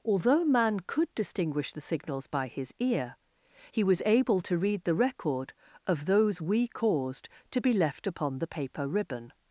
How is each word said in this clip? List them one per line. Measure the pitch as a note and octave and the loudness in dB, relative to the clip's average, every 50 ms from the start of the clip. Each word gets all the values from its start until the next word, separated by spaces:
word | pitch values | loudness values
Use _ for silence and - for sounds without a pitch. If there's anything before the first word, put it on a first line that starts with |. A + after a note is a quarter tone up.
| _ | _
Although | A3+ G3+ F#3 E3 A#3+ C#4 E4 F4 | 2 0 2 4 4 4 4 4
man | D#4 C4 A#3+ A#3 A3 G#3+ G3 | 4 4 4 4 2 0 -2
could | - - - D4 E4+ - _ | -6 -4 0 0 0 0 _
distinguish | - G#3 - - - F3 D#3+ C#3 D3 C#3 - | -4 -4 -2 -2 -2 -2 0 0 -2 -4 -4
the | - D#3 | -8 -10
signals | - - E3+ D3+ - - C#3 C3+ C3 | -4 -4 -4 -4 -4 -6 -6 -6 -6
by | - - C#3 C3 | -4 -4 -4 -4
his | B2 - C#3+ C3 - - _ | -4 -6 -8 -8 -8 -6 _
ear | B3 B3+ A#3+ D#3 B2+ A#2+ B2 _ _ _ _ _ _ _ _ - - - | -2 0 0 0 -2 -6 -10 _ _ _ _ _ _ _ _ -20 -20 -6
he | - A3 | -2 0
was | G#3 F#3 F#3 E3+ - | 2 2 2 2 4
able | G#3+ G#3+ B3+ B3 - G#3 F#3 | 4 4 4 4 2 0 0
to | F3+ - F3+ | 0 -2 -2
read | E3+ F3+ G#3 G#3 F#3+ _ | 0 2 0 -2 0 _
the | F3+ D#3+ | 0 2
record | E3+ B3 C4 - - - D#3+ C3+ B2+ C3 - - _ _ - - - _ | 2 0 0 -2 -2 -2 -2 -2 -2 -4 -8 -14 _ _ -20 -20 -8 _
of | - F3 C#3+ D3 | -2 -2 -2 0
those | E3+ G3 G#3 A3 G#3+ F#3+ - | 2 2 4 4 2 0 -2
we | E3 D#3+ G#3 A#3 A#3+ | -2 0 0 0 0
caused | A#3 - - A#3 A3 F3+ C#3+ C3 C3 C3 - - - - - _ _ | -2 -2 -2 0 0 0 0 -2 -4 -8 -10 -14 -16 -20 -20 _ _
to | - B3+ | -4 0
be | G#3+ B3+ | 0 2
left | A#3 G3+ E3+ D3 - - - | 2 4 2 2 0 -2 -6
upon | G3 F3 - D#3 C#3+ C3+ C3 | -6 -4 -2 -4 -4 -2 -4
the | E3 | -6
paper | - - D#3 C#3+ C3 _ D#3 C#3+ | -6 -4 -6 -6 -6 _ -6 -4
ribbon. | C#3 D#3+ G#3 G#3 _ C3 A#2+ A#2 A#2+ _ _ _ _ | -2 -2 -2 -2 _ -8 -10 -10 -14 _ _ _ _